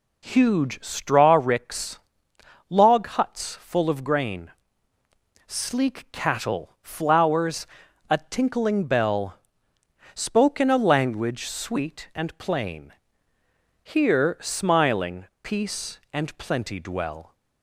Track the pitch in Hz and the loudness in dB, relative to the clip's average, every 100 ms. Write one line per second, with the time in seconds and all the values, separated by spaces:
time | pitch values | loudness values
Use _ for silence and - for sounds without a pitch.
0 | _ _ - 262 247 190 135 - - - | _ _ 0 2 4 2 0 -6 -12 -12
1 | - 143 151 160 127 120 - - - - | 2 6 8 6 4 -2 -2 -12 -10 -14
2 | _ _ _ _ - - _ 185 214 240 | _ _ _ _ -20 -20 _ 4 6 6
3 | - - - - - - - 175 160 139 | 0 -4 -4 -6 -14 -14 -4 -2 0 -2
4 | 131 147 123 92 85 _ _ _ _ _ | -2 -2 -2 -8 -12 _ _ _ _ _
5 | _ _ _ _ _ - - 247 269 - | _ _ _ _ _ -10 -6 -2 -2 -4
6 | - - 160 120 120 95 73 _ - - | -18 -4 -4 -2 -4 -6 -8 _ -20 -6
7 | 156 160 160 160 165 156 - - _ _ | 2 4 4 2 -2 -6 -14 -20 _ _
8 | _ 156 _ - 254 247 220 208 151 127 | _ -4 _ -2 -2 0 0 0 0 0
9 | 110 104 98 - _ _ _ _ _ _ | 2 0 -4 -10 _ _ _ _ _ _
10 | - - - 226 285 - 262 262 208 143 | -20 -12 0 2 2 2 0 2 4 4
11 | 127 107 117 123 - - - 180 143 - | 2 -2 -6 -6 -12 -12 -6 -6 -6 -12
12 | - - 160 - - 160 101 78 71 _ | -16 -10 -10 -8 -4 -4 -4 -10 -18 _
13 | _ _ _ _ _ _ _ _ - 311 | _ _ _ _ _ _ _ _ -6 -2
14 | 285 139 147 - - - 185 165 147 104 | 2 2 0 -4 -10 -4 2 2 2 0
15 | 87 90 92 _ - 208 208 - - - | -4 -8 -16 _ -8 -6 -6 -8 -12 -16
16 | _ 147 151 - - 139 110 95 82 90 | _ -8 -8 -10 -6 -4 -4 -10 -8 -6
17 | 82 78 - _ _ _ | -6 -8 -18 _ _ _